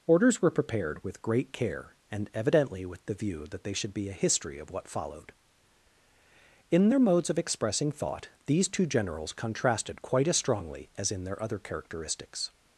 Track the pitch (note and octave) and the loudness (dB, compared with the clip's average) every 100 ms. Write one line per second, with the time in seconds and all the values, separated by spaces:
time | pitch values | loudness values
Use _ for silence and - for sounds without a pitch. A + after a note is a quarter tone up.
0 | - E3+ B3 A3+ E3 - - A2 D#2+ D2+ | 6 6 8 6 2 2 0 -2 -2 -4
1 | F#2 - - A#2 C3+ - A2+ C#2 - _ | -8 -6 0 0 0 -4 -4 -4 -10 _
2 | _ G#2 G#2 - A#2+ D#3 C3 F#2+ F#2 E2+ | _ -8 -6 -2 4 4 4 -4 -10 -10
3 | - G#2 G#2+ D#2+ D2+ F#2+ G#2 G2 G#2+ G#2+ | -8 -4 -4 -4 -8 -8 -6 -6 -4 -6
4 | G2 F#2+ F3+ - E2 C#2+ D#2 F2+ - G#2+ | -6 -2 0 0 -2 -10 -8 -10 -6 -6
5 | D2+ D2+ - _ _ _ _ _ _ _ | -6 -10 -18 _ _ _ _ _ _ _
6 | _ _ _ _ _ _ _ E3+ G3+ C4+ | _ _ _ _ _ _ _ 6 6 6
7 | A#3+ F3 E3 E3 E3 - A2 - D3+ - | 6 4 2 -2 -2 -2 -2 0 -2 -2
8 | D2+ - - _ - D#3 F#3 - E3+ B2 | -6 -6 -12 _ 0 2 2 0 0 0
9 | F#2+ D#2 D#2 - A#2 G#2+ C3 A2 - F2 | -2 -6 -8 -6 -6 0 0 0 -4 -10
10 | - B2+ D3 E3 - G#2+ E2 C#2 D2 - | -2 2 2 0 0 -2 -2 -12 -12 -6
11 | G#2 F#2+ F#2 G2 A2 G#2+ - D#2 - E2 | -6 -4 -6 -6 -6 -8 -6 -8 -8 -10
12 | D#2 - - - - _ _ | -8 -8 -10 -10 -10 _ _